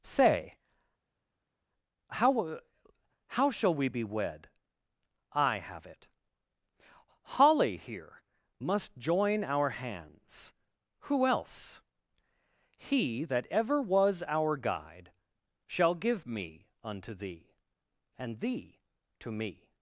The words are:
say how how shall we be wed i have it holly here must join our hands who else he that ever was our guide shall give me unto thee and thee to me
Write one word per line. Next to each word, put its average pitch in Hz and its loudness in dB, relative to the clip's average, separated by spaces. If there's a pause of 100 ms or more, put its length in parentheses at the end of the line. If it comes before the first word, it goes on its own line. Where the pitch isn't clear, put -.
say 98 4 (1500)
how 214 2 (680)
how 269 2
shall 196 2
we 139 2
be 120 -2
wed 98 -4 (840)
i 131 2
have 87 -12
it - -20 (1300)
holly 247 6
here 85 -14 (360)
must 185 -4
join 196 0
our 143 0
hands 87 -12 (540)
who 262 2
else - -4 (960)
he 139 -2
that 131 -2
ever 226 0
was 196 2
our 156 0
guide 87 -6 (540)
shall 170 2
give 202 -2
me 90 -8 (120)
unto 107 -6
thee 90 -10 (640)
and 117 -8
thee 214 -6 (380)
to 120 -10
me 107 -6 (140)